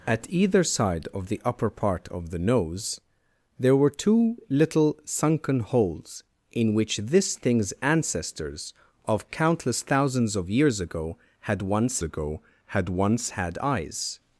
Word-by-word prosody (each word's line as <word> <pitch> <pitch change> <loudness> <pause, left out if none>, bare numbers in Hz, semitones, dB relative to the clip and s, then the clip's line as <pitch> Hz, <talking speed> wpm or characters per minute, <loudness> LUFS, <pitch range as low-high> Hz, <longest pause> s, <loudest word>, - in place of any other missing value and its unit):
At 115 -1 0
either 195 +1 +4
side 85 - 0
of 95 -2 -7
the - - -4
upper - - 0
part - - -3
of 85 -2 -10
the 85 - -6
nose 95 -1 0 0.6
there 130 +1 +6
were 140 +1 +5
two 225 +7 +3
little 150 +2 +3
sunken 150 -3 +1
holes 105 - -1 0.3
in 115 -2 +1
which 110 0 +1
this 190 - +2
thing's 120 - +1
ancestors 140 - -1 0.3
of 105 -2 -2
countless 160 -8 0
thousands 130 -6 +1
of 95 -3 -4
years 130 0 +3
ago 80 -2 -7 0.2
had 105 -2 -2
once 105 +4 0
ago 75 -1 -6 0.3
had 95 -1 -2
once 105 +6 0
had 90 -5 -5
eyes. - - -3
115 Hz, 140 wpm, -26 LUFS, 95-145 Hz, 0.6 s, there